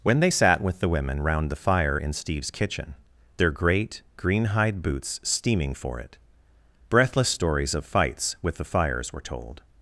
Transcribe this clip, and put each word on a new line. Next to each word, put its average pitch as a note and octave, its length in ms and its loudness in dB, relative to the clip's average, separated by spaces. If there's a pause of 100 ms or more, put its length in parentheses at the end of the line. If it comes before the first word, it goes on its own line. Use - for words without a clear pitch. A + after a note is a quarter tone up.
When B2 160 4
they F3+ 120 4
sat F#2+ 320 4
with F#2 180 -2
the F#2+ 80 0
women C#2+ 320 0
round D#2 300 0
the C#2+ 60 -4
fire D#2+ 420 2
in D2 180 -4
Steve's - 380 -6
kitchen, - 420 -6 (440)
their E2+ 120 4
great, F2 540 0 (120)
green G#2 300 0
hide G#2+ 340 0
boots C#2+ 440 -4
steaming D#2+ 500 0
for B1 240 -8
it, A1+ 200 -16 (720)
breathless B2+ 400 4
stories C#2+ 460 0
of D2 100 -2
fights - 560 -2
with E2+ 180 -4
the F2+ 60 -6
fires C2+ 480 -2
were - 100 -12
told. A#1 400 -12 (200)